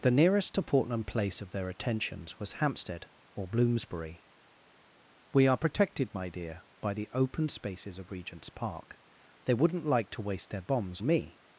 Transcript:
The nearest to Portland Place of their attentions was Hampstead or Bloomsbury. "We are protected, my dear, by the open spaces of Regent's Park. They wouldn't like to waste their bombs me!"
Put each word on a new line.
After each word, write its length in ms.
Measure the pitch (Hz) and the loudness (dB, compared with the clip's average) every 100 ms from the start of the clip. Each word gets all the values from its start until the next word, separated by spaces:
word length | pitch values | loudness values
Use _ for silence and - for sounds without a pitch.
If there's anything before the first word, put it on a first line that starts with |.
The 80 | 127 | 6
nearest 460 | 123 175 202 - | 6 6 4 2
to 80 | - | -2
Portland 420 | - 139 113 117 | 2 2 2 -2
Place 380 | 107 117 101 - | -2 0 0 -2
of 80 | 95 | -6
their 180 | 98 92 | -4 -4
attentions 720 | 92 - 110 - 90 82 - | -4 -2 -2 -2 -6 -10 -8
was 140 | 101 | -8
Hampstead 580 | - 151 - - 85 - - _ | -2 -2 0 -6 -8 -10 -20 _
or 120 | - 90 | -8 -2
Bloomsbury. 800 | 113 120 120 - 85 80 85 _ _ _ _ _ _ _ _ _ _ _ | 2 4 2 -2 -6 -8 -12 _ _ _ _ _ _ _ _ _ _ _
"We 160 | 139 135 | 6 6
are 140 | 131 | 4
protected, 500 | 160 - 202 - 120 | 0 2 2 2 -4
my 160 | 98 92 | -2 -6
dear, 360 | 87 82 80 - _ | -6 -8 -10 -16 _
by 160 | 107 | -4
the 120 | 101 104 | -2 -4
open 360 | 131 131 - 156 | -2 -2 0 -4
spaces 500 | - 107 92 101 90 | -2 -6 -6 -8 -10
of 100 | 90 | -8
Regent's 400 | 95 87 82 - | -10 -10 -10 -10
Park. 500 | - 110 85 - - _ _ - _ | -6 -6 -6 -14 -20 _ _ -20 _
They 80 | - | 0
wouldn't 320 | 120 165 170 | 4 4 2
like 240 | 147 127 107 | 2 2 2
to 100 | - | -6
waste 280 | 101 95 - | -4 -4 -4
their 140 | 98 | -8
bombs 400 | 90 131 92 90 | -2 -2 -2 -2
me!" 400 | 113 165 78 - _ | 0 0 0 -16 _